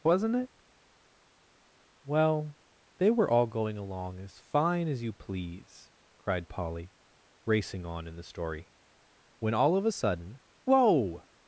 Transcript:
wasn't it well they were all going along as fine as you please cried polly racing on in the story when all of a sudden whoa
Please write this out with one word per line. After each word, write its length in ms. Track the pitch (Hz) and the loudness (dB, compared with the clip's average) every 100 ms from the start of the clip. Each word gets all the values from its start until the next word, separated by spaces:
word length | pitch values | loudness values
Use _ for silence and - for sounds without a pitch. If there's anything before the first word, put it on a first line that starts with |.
wasn't 320 | 160 185 220 | 2 2 2
it 140 | 247 254 _ _ _ _ _ _ _ _ _ _ _ _ _ _ _ | -2 -4 _ _ _ _ _ _ _ _ _ _ _ _ _ _ _
well 520 | 135 151 156 156 151 147 _ _ _ _ | -2 2 4 2 -4 -12 _ _ _ _
they 140 | 196 | 2
were 180 | 233 202 | 4 4
all 180 | 120 120 | 4 4
going 300 | 110 110 104 | 0 -2 -4
along 420 | 98 92 92 92 | -8 -6 -6 -8
as 180 | 98 - | -14 -16
fine 500 | _ 147 165 175 165 | _ 2 2 0 -2
as 160 | 131 | -2
you 100 | 117 | -4
please 800 | 107 - 95 87 87 - - - _ _ _ | -8 -6 -6 -6 -10 -16 -20 -20 _ _ _
cried 320 | - 92 87 | -2 -2 -4
polly 440 | - 82 82 87 _ _ _ _ _ | -6 -4 -6 -10 _ _ _ _ _
racing 400 | - 110 - 92 | 0 0 0 -8
on 220 | 85 85 82 | -6 -8 -8
in 80 | |
the 80 | 82 | -12
story 500 | - - 82 78 - _ _ _ _ _ _ _ | -12 -6 -6 -6 -12 _ _ _ _ _ _ _
when 140 | 110 | -2
all 220 | 110 139 | 2 2
of 100 | 190 | 2
a 60 | 214 | -2
sudden 500 | - 107 85 85 127 _ _ | -2 -2 -2 -6 -16 _ _
whoa 580 | - 269 240 160 98 151 - _ | 2 4 6 4 2 -6 -16 _